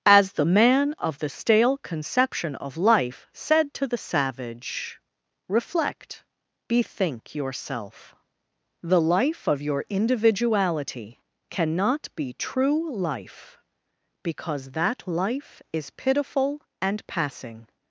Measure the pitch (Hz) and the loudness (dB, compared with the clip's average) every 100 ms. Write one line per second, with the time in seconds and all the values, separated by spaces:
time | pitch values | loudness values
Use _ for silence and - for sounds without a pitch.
0 | - 202 190 - 156 190 240 262 285 294 | 8 8 6 0 4 6 6 4 0 -2
1 | 165 143 147 - - 214 240 277 - 160 | -4 -2 -6 -4 2 4 4 0 -4 -6
2 | 151 - 262 - 156 139 139 139 202 208 | -2 0 0 -2 -6 -6 -8 0 2 4
3 | 123 - - - - 311 294 - 262 233 | 2 -6 -20 -18 0 0 0 -4 -4 -4
4 | - 151 135 123 120 117 - - - - | -2 0 0 -4 -8 -8 -10 -10 -10 -14
5 | _ _ _ _ - 208 - 339 - - | _ _ _ _ -2 -2 0 -2 -2 -6
6 | - - _ _ _ _ _ 240 226 - | -18 -18 _ _ _ _ _ 0 0 -2
7 | 180 117 - 151 135 131 - 127 101 - | -2 -2 -8 -6 -6 -6 -6 -6 -8 -14
8 | - _ _ _ _ _ _ _ 165 180 | -20 _ _ _ _ _ _ _ 0 2
9 | 160 180 277 330 - 143 147 139 - 196 | 4 2 2 -2 -2 -2 0 -2 -2 0
10 | 220 247 226 220 233 214 185 160 139 131 | 0 4 2 2 0 2 2 0 -4 -8
11 | 110 123 _ _ _ - 160 165 208 294 | -12 -16 _ _ _ -2 0 2 0 -2
12 | - - 135 - - 254 269 302 330 226 | -6 -6 -6 -6 -6 0 2 0 -2 -4
13 | 170 120 98 - - - _ _ _ _ | -2 -4 -8 -18 -20 -20 _ _ _ _
14 | _ _ 170 - - 147 131 147 180 262 | _ _ -8 -6 -6 -6 -6 -2 -2 -2
15 | - 165 196 269 - - - - - - | -4 -2 -2 -4 -8 -20 -6 -6 -6 -4
16 | 262 269 277 277 269 294 _ _ 190 208 | 0 0 0 -2 -2 -4 _ _ -4 -4
17 | - - 147 - 120 113 123 _ _ | -6 -4 -4 -6 -14 -14 -18 _ _